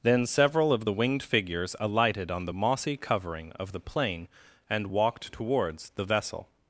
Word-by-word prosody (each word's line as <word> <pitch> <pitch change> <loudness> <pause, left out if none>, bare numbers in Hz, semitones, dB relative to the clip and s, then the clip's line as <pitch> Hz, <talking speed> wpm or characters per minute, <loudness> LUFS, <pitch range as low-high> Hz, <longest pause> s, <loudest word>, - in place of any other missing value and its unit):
Then 120 +1 +5
several 145 +4 +5
of 110 -2 0
the 105 -2 0
winged 125 +6 +1
figures 90 -5 0
alighted 105 -3 +2
on 90 0 -4
the 90 - -5
mossy 130 - 0
covering 85 - -3
of 95 +1 -8
the 90 - -8
plain 85 -1 -3 0.4
and 105 -2 -1
walked 105 +4 0
towards 110 -10 -2
the 100 - -5
vessel. 105 +2 -1
105 Hz, 170 wpm, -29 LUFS, 90-120 Hz, 0.4 s, Then